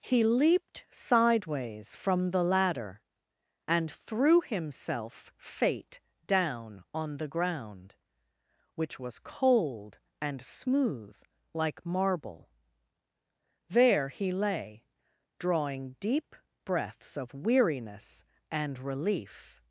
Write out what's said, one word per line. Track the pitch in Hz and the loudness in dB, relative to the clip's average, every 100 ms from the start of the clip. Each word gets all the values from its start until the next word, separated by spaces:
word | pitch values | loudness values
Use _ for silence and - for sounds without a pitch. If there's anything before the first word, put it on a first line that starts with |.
He | - 247 | 2 2
leaped | 220 240 311 359 _ - _ | 4 4 4 4 _ -18 _
sideways | - - 233 233 233 165 143 120 107 - | -14 2 4 6 4 0 -4 -4 -8 -12
from | - - 180 180 | -4 2 2 2
the | 180 | 2
ladder | 175 190 190 151 104 95 _ _ _ _ _ _ - | 2 4 2 0 -6 -10 _ _ _ _ _ _ 0
and | 170 165 | 0 0
threw | - - 220 285 339 | -8 -6 2 6 6
himself | - 196 156 - - 127 110 - - _ | 4 -4 -4 -6 -4 -4 -6 -12 -20 _
fate | - - 214 120 - - _ _ - | -18 0 2 2 -8 -20 _ _ 0
down | 190 170 120 113 101 - | 0 2 -4 -10 -14 -8
on | 156 156 143 | -6 -4 -4
the | 151 | -4
ground, | 160 180 160 110 98 95 _ _ _ _ _ _ _ _ | -2 -2 -2 -8 -14 -18 _ _ _ _ _ _ _ _
which | - 160 - | -6 -6 -4
was | 123 - | -8 -10
cold | - - 262 240 156 117 104 - _ _ | -16 0 4 4 2 -4 -12 -18 _ _
and | 147 135 | -4 -4
smooth | - - - 277 254 127 101 - _ _ _ | -8 -6 0 2 0 -2 -10 -18 _ _ _
like | 160 160 - | -2 -2 -2
marble. | 170 180 196 175 107 82 - _ _ _ _ _ _ _ _ _ _ _ _ | -4 0 0 -2 -6 -14 -20 _ _ _ _ _ _ _ _ _ _ _ _
There | 196 254 175 139 | 4 4 4 0
he | - 190 | -2 -2
lay, | 185 208 165 104 107 _ _ _ _ _ _ | 0 -2 -2 -6 -16 _ _ _ _ _ _
drawing | 180 170 143 135 131 131 | 0 0 0 -4 -8 -6
deep | 208 277 _ - _ _ | -2 -2 _ -20 _ _
breaths | - 175 107 - - | -2 -2 -2 -10 -10
of | 147 123 | -8 -8
weariness | 139 175 262 202 139 110 104 - - _ _ _ | -4 2 4 4 0 -6 -12 -16 -20 _ _ _
and | 151 147 127 | -2 -2 -4
relief. | 135 135 180 180 98 - - - _ | -4 -2 0 -2 -4 -18 -20 -20 _